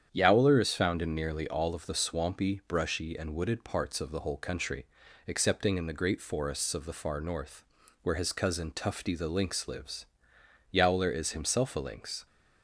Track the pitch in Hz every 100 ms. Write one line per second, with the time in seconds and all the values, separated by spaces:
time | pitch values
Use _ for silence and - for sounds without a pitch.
0 | _ - 90 107 139 139 101 - 90 85
1 | 82 80 80 78 - 78 85 85 - -
2 | - 82 85 - 98 101 _ 85 80 -
3 | 80 78 80 78 92 113 - 90 - -
4 | 76 78 78 71 - 87 - - - _
5 | - - - 85 - 95 107 92 82 80
6 | 90 - - 78 71 - - 82 73 -
7 | 80 73 80 82 - - _ _ - _
8 | - 82 - - 95 85 80 - 104 -
9 | - 82 80 90 92 - - 64 - -
10 | - _ _ - - _ _ 90 90 92
11 | 92 78 80 80 78 - 135 76 67 53
12 | - - - _ _ _